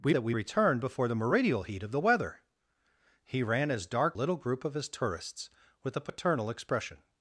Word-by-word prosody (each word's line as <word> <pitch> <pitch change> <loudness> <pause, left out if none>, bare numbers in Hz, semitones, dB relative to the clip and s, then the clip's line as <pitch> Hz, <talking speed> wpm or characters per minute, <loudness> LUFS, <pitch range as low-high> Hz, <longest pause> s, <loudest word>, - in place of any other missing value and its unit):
"We 155 +4 +5
that 145 -7 +4
we 115 +1 0
return 120 - +3
before 130 0 -1
the 120 - -1
meridial 195 - +3
heat 105 -2 -8
of 105 - -8
the 140 - 0
weather." 235 +7 +3 0.8
He 130 - -3
ran 125 +5 +2
his 120 -10 -2
dark 150 - +1
little 180 -1 0
group 130 0 -3
of 155 - -2
his 150 -1 -4
tourists - - -5 0.3
with - - -5
a - - -2
paternal 110 0 -1
expression. 115 - -4
130 Hz, 200 wpm, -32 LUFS, 115-150 Hz, 0.8 s, We